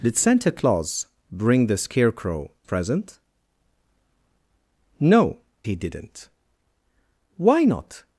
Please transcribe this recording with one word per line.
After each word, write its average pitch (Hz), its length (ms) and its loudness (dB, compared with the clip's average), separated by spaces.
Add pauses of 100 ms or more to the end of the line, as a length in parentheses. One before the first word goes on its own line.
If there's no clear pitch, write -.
"Did 117 140 0
Santa 240 340 2
Claus 90 540 -2 (260)
bring 117 360 2
the 104 100 0
Scarecrow 95 720 -2 (120)
present?" 104 560 -4 (1800)
"No, 170 400 4 (220)
he 104 120 -6
didn't." - 540 -12 (1080)
"Why 262 260 4
not?" - 400 -2 (140)